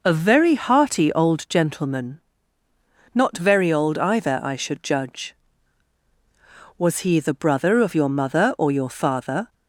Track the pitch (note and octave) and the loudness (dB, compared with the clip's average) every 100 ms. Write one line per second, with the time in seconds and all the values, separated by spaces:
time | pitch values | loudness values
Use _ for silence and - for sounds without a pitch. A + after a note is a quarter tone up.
0 | F#3+ D#3+ F3+ C4+ E4+ C#4 - C4 D4 - | 0 0 4 4 4 0 2 2 2 0
1 | D3+ - E3 D#3+ - F3+ D#3 - C#3 C3 | 0 2 0 0 0 0 0 -2 -6 -6
2 | B2 D3 _ _ _ _ _ _ _ _ | -8 -14 _ _ _ _ _ _ _ _
3 | _ A#3+ C4 - F3+ G3+ F3+ D3+ D#3 D3+ | _ 0 0 0 2 2 2 2 0 0
4 | F3 A3+ D3+ C3 C#3 C3+ - C#3+ - C#3 | 0 0 -2 -4 -4 -8 -8 -8 -4 -4
5 | C3 - - _ _ _ _ _ _ _ | -4 -12 -16 _ _ _ _ _ _ _
6 | _ _ _ _ _ - - _ F3 - | _ _ _ _ _ -20 -20 _ -2 0
7 | F#3+ E3 D#3+ D3+ D#3+ C3+ F3 A#3 G#3 D#3 | 0 0 0 -2 0 0 2 2 2 0
8 | C#3+ C#3 C3+ D#3 A3+ - D3 C#3 B2+ - | 0 -2 -2 0 0 0 -2 0 -4 -4
9 | D3+ C3 - C#3+ A#3 _ | -2 -2 -4 -8 -8 _